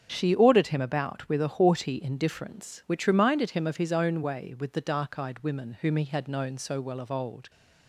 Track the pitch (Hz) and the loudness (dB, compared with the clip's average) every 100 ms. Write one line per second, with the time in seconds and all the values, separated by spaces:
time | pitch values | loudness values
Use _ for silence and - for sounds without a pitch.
0 | - - 180 175 240 233 170 143 127 147 | -10 -2 0 6 8 8 4 -2 0 -2
1 | 139 - - 151 151 - 180 170 - 131 | -2 -8 -4 -2 -2 6 6 6 -2 -4
2 | 139 135 156 - 139 - - - - 170 | -4 -2 -2 -4 -12 -14 -16 -16 -6 -2
3 | - 196 226 294 240 170 160 151 170 165 | 2 4 4 2 -2 -2 -2 -2 0 2
4 | 170 165 143 135 - 127 139 160 156 147 | 0 0 -4 -6 -10 -8 -6 -4 -2 -2
5 | 143 - 135 123 151 139 120 113 160 151 | -4 -6 -8 -6 -6 -4 -8 -4 0 0
6 | 143 147 131 139 131 131 - 139 131 127 | 0 -4 -2 -4 -4 -6 -6 -6 -6 -8
7 | 123 135 127 131 - _ _ _ | -6 -4 -6 -10 -20 _ _ _